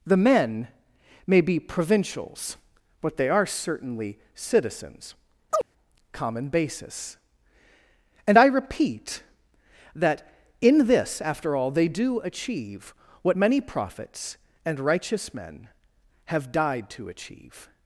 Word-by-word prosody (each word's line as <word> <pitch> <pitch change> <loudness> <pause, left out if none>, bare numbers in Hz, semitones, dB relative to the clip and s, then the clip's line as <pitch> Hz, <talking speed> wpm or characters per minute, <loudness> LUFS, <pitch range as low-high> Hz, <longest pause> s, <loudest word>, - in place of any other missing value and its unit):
The 195 - +5
men 155 - +4 0.6
may 185 -1 +8
be 175 -1 0
provincials, 185 +4 -2 0.4
but 160 -1 -4
they 130 -1 +1
are 205 0 +4
certainly 120 - -6 0.2
citizens; - - -2 1.0
common 115 +4 -5
basis. 160 -1 -4 1.1
And 205 +2 +9
I 235 +3 +12
repeat 270 +3 -1 0.7
that - - 0 0.3
in 270 +3 +7
this, 245 0 +2
after 155 -1 -3
all, 130 -1 0
they 165 +4 +3
do 230 +8 -1
achieve 145 - -8 0.3
what 180 +1 +2
many 210 +9 +4
prophets - - -8 0.3
and 160 -3 -3
righteous 175 +9 -1
men 80 -4 -14 0.6
have 155 -6 -4
died 135 -10 -1
to - - -12
achieve. - - -17
165 Hz, 110 wpm, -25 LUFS, 130-210 Hz, 1.1 s, I